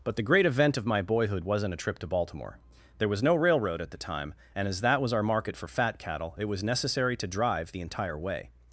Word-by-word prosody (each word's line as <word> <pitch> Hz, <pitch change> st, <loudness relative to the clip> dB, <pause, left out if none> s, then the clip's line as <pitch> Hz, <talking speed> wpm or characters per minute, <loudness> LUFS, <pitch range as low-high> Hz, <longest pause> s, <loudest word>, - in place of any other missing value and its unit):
But -, -, -3 dB
the 115 Hz, -, -1 dB
great 175 Hz, -, +6 dB
event 145 Hz, -2 st, +4 dB
of 120 Hz, -, -4 dB
my 105 Hz, -4 st, +2 dB
boyhood 100 Hz, -2 st, 0 dB
wasn't 105 Hz, 0 st, -1 dB
a -, -, -7 dB
trip 80 Hz, -, -4 dB
to -, -, -8 dB
Baltimore. 85 Hz, -7 st, -4 dB, 0.4 s
There 110 Hz, -, +1 dB
was 105 Hz, +2 st, -1 dB
no 165 Hz, +4 st, +6 dB
railroad 155 Hz, -, +3 dB
at 85 Hz, -, -8 dB
the -, -, -13 dB
time, 75 Hz, +1 st, -6 dB, 0.2 s
and 100 Hz, 0 st, -2 dB
as 95 Hz, -2 st, -3 dB
that 135 Hz, +5 st, +4 dB
was 125 Hz, -2 st, 0 dB
our 110 Hz, -3 st, +2 dB
market 110 Hz, +1 st, 0 dB
for -, -, -10 dB
fat -, -, 0 dB
cattle, 80 Hz, +1 st, -7 dB
it 105 Hz, -, -2 dB
was 100 Hz, -2 st, -4 dB
necessary 125 Hz, +1 st, +1 dB
to 105 Hz, -, -4 dB
drive 95 Hz, -4 st, -1 dB
the 95 Hz, -, -8 dB
entire 80 Hz, -3 st, -5 dB
way. 90 Hz, -6 st, -6 dB
105 Hz, 250 wpm, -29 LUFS, 90-125 Hz, 0.4 s, great